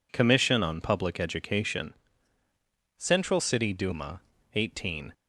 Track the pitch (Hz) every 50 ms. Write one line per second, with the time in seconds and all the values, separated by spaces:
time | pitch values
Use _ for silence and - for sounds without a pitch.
0 | _ _ - - 123 117 127 131 - - 131 117 95 80 80 80 - - 107 92
1 | 95 87 - - 87 82 - 82 - - 104 101 107 - - - - - - _
2 | _ _ _ _ _ _ _ _ _ _ _ _ _ _ _ _ _ _ _ _
3 | - - 175 190 185 - 196 175 - - - 117 113 107 95 92 98 92 85 78
4 | 73 73 82 - _ _ _ _ _ _ _ 107 113 104 _ - - 95 82 76
5 | 69 - - _ _